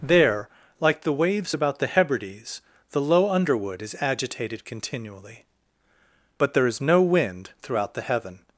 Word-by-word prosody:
There, 150 -10 +4 0.3
like 155 -1 +3
the 155 -1 0
waves 180 +5 0
about 145 -3 -1
the - - 0
Hebrides, 110 - -1 0.3
the 145 - 0
low 175 +7 +4
underwood 115 - 0
is 110 - -9
agitated 125 -5 -3
continually. 110 -4 -10 0.9
But - - +2
there 125 - +4
is 115 +1 -3
no 170 +6 +5
wind 155 - +1
throughout 100 - -3
the - - -5
heaven. 95 -8 -4
135 Hz, 145 wpm, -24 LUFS, 105-165 Hz, 0.9 s, no